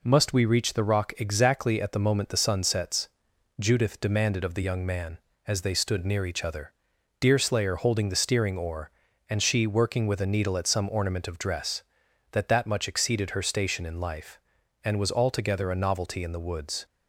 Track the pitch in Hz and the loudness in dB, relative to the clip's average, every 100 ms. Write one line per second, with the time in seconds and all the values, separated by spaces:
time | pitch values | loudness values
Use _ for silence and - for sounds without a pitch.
0 | 120 143 - 127 113 117 - - 104 107 | 6 4 6 4 4 4 2 -2 2 2
1 | 104 - 101 101 123 135 123 110 95 104 | 0 -6 -4 4 4 4 0 0 0 0
2 | 104 104 98 - - 98 90 95 85 - | 2 2 0 -2 0 0 0 -2 -2 -6
3 | - _ _ _ _ - 101 123 110 - | -6 _ _ _ _ -4 2 2 2 -2
4 | 101 104 107 95 90 90 92 92 92 90 | 0 2 2 0 -4 -2 -2 -2 -2 -4
5 | 82 82 _ _ - 101 98 90 - 104 | -6 -12 _ _ -4 -2 -2 -2 -2 -2
6 | 92 101 92 - 85 78 71 _ _ _ | 0 0 -2 -4 -6 -6 -14 _ _ _
7 | _ _ 127 135 - 120 98 87 120 113 | _ _ 4 4 4 0 0 0 2 2
8 | 101 92 - 123 104 92 85 80 - _ | 0 -2 2 2 2 -2 -4 -6 -10 _
9 | _ _ _ 104 - 123 110 107 117 123 | _ _ _ -2 0 2 2 2 2 2
10 | 107 98 98 107 101 92 85 113 101 107 | 0 0 0 0 0 0 0 0 0 -2
11 | 98 92 92 85 98 80 - - _ _ | 0 -2 -6 -6 -4 -4 -6 -10 _ _
12 | _ _ _ 107 - 117 110 104 - - | _ _ _ -4 2 0 0 -4 -2 -2
13 | - 110 95 98 - - 98 - 85 85 | 0 0 -2 -2 -2 -2 -2 -4 -6 -6
14 | 87 78 - - _ _ _ _ 107 104 | -6 -6 -12 -20 _ _ _ _ -2 0
15 | 98 120 127 - 107 98 92 92 95 92 | 0 2 0 0 -2 -2 -2 0 0 -2
16 | 90 95 85 85 85 85 73 - - _ | -4 -6 -6 -6 -6 -6 -6 -10 -10 _